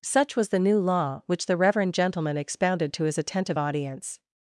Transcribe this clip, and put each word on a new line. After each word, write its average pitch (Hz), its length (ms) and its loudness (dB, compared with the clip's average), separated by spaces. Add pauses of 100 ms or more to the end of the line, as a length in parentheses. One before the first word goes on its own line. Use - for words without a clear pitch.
Such - 320 2
was 226 140 0
the 196 80 0
new 196 220 4
law 175 480 0
which 180 180 -2
the 185 100 2
reverend 190 380 2
gentleman 170 420 0
expounded 160 580 -2
to 165 100 -4
his 156 160 0
attentive 170 400 -2
audience. 147 640 -4 (220)